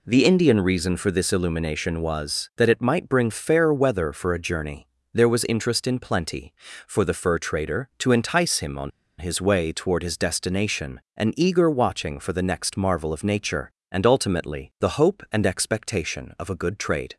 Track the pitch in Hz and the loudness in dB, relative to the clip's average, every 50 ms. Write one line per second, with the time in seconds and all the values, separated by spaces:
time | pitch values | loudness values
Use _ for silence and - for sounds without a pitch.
0 | _ - 117 131 113 160 185 180 175 147 113 104 90 92 92 87 78 92 90 85 | _ 4 4 6 6 6 6 6 6 6 6 6 4 2 2 2 0 -2 -2 0
1 | - 104 87 92 87 - 104 92 90 87 82 82 82 78 78 - - 90 82 82 | -2 0 0 0 0 2 0 0 0 0 -2 -2 -2 -4 -4 -4 -4 -4 -4 -2
2 | 82 80 78 76 76 73 - - - - _ - 117 113 117 _ 120 120 151 - | -2 -2 -4 -4 -4 -6 -6 -8 -8 -10 _ 2 4 4 4 _ 2 0 0 0
3 | - - 131 127 120 113 - - - - 156 165 165 156 147 131 135 131 117 92 | 0 0 2 2 2 0 -2 -6 0 2 4 4 4 4 4 4 2 2 2 0
4 | 82 73 67 - - 90 87 87 85 - 90 80 76 73 73 71 - _ _ _ | -2 -2 -4 -4 -2 -2 -2 -2 -2 -4 -4 -4 -4 -6 -8 -12 -16 _ _ _
5 | _ _ - 113 117 117 117 117 - - 117 110 - 120 113 - - 127 127 123 | _ _ 2 4 4 4 4 2 0 0 -2 0 0 -2 -2 -2 -2 -2 -4 -4
6 | - - 113 92 82 - - 69 65 - _ _ - - - - - - - 113 | -4 -4 -4 -2 -2 -4 -8 -10 -12 -14 _ _ -20 -20 -20 -20 -18 -4 0 0
7 | 95 80 85 - - 90 85 82 - - - 78 76 76 76 107 131 _ _ _ | 0 0 0 0 0 0 0 0 -2 -4 -4 -4 -4 -2 -4 -6 -6 _ _ _
8 | - 131 120 120 110 - - 175 175 160 - - - 71 69 69 69 71 _ _ | 2 2 2 2 2 0 0 0 0 0 -2 -4 -4 -6 -6 -8 -8 -10 _ _
9 | _ _ _ - 78 90 80 - 90 98 104 92 82 80 76 - - 95 90 82 | _ _ _ -10 -8 -6 -4 0 2 2 2 2 2 -2 -4 -4 -2 0 0 0
10 | 82 87 80 - 98 85 - - - 92 90 95 107 104 - - 78 69 64 62 | -2 -4 -4 -2 -2 -2 -2 -4 -4 -2 -2 -2 -2 -2 -4 -6 -6 -10 -10 -14
11 | _ _ _ - 104 110 - - 170 190 175 175 170 165 151 123 120 95 - - | _ _ _ -2 -2 -2 2 2 0 2 4 4 4 4 4 2 0 0 0 -4
12 | - 82 71 69 - - 87 90 92 92 87 - - - - 104 95 95 92 80 | -6 -6 -8 -6 -6 -4 -2 -2 0 0 -2 -2 -4 -6 -4 -2 0 0 0 0
13 | 76 78 80 - - 101 104 104 - - - 73 64 - _ _ _ _ - 92 | -2 -4 -6 -2 -2 -2 -2 -2 -2 -4 -6 -6 -6 -8 _ _ _ _ -2 2
14 | 95 117 131 131 - 104 90 82 - - 76 69 67 - _ _ 101 92 - - | 6 6 4 4 2 -2 -2 -2 -2 -6 -10 -10 -10 -14 _ _ -2 -2 2 4
15 | 151 185 202 - - _ - 110 98 98 87 - - _ 113 107 - - - 90 | 2 2 2 -2 -10 _ -2 0 0 0 0 -2 -2 _ -4 -4 -4 -4 -4 -4
16 | 80 - - 73 64 - - - 85 - 95 85 - 87 101 - - - 87 73 | -4 -4 -8 -10 -12 -14 -12 -12 -8 -8 -6 -4 -4 -4 -4 -4 -4 -4 -2 -4
17 | 64 64 - | -4 -8 -12